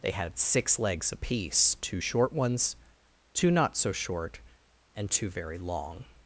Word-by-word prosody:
They - - -2
had - - -7
six - - +4
legs - - -1
apiece, 100 - +3
two 90 - -5
short 120 +7 +1
ones, 125 -6 0 0.6
two 175 -1 +3
not 165 -3 +2
so 100 - +2
short, 85 -6 -6 0.6
and 105 -1 -7
two 100 +2 +1
very 85 -3 -9
long. 90 0 -8
100 Hz, 155 wpm, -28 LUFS, 90-125 Hz, 0.6 s, six